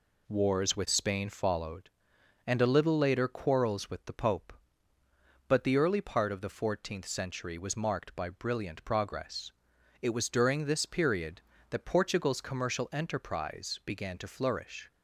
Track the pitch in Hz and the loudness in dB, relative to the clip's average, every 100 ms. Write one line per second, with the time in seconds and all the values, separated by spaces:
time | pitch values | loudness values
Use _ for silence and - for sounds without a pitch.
0 | _ _ - 104 101 95 98 - 92 - | _ _ -4 2 4 4 0 -2 0 0
1 | - 98 101 - 98 85 80 87 - _ | 0 -2 -4 -2 0 0 -4 -10 -16 _
2 | _ _ _ _ - 123 123 139 156 156 | _ _ _ _ -2 2 6 6 4 4
3 | 139 123 131 - - 131 117 101 - 90 | 4 4 0 0 2 4 2 0 -6 -8
4 | - - 120 87 - - _ _ _ _ | -10 0 0 0 -4 -20 _ _ _ _
5 | _ _ _ _ _ 131 131 135 165 208 | _ _ _ _ _ 2 4 4 4 2
6 | - - 104 98 98 - 110 104 - 98 | 0 0 0 -2 -6 -4 -2 -2 -6 -8
7 | - - 92 - 90 82 95 104 110 92 | -6 -6 -6 -6 -8 -6 -4 -2 0 -2
8 | - - 90 95 117 120 95 80 - 110 | -6 -6 -6 -4 -4 -2 -4 -10 -2 0
9 | 104 76 - - - _ _ _ _ _ | 0 -4 -8 -12 -12 _ _ _ _ _
10 | 123 117 - 120 123 147 143 156 - - | -2 0 0 4 4 2 0 -2 -2 0
11 | 156 98 80 85 _ - _ - - 170 | 2 2 -2 -10 _ -20 _ -8 2 2
12 | 185 180 147 127 - 131 127 - 123 143 | 4 2 2 -2 -4 -4 -2 -2 -2 -4
13 | 165 143 - 85 76 - 95 - - 101 | -4 -6 -4 -4 -4 -8 -8 -8 -6 -6
14 | 98 90 - - 131 98 - - - _ | -6 -6 -10 -2 -2 -2 -6 -14 -16 _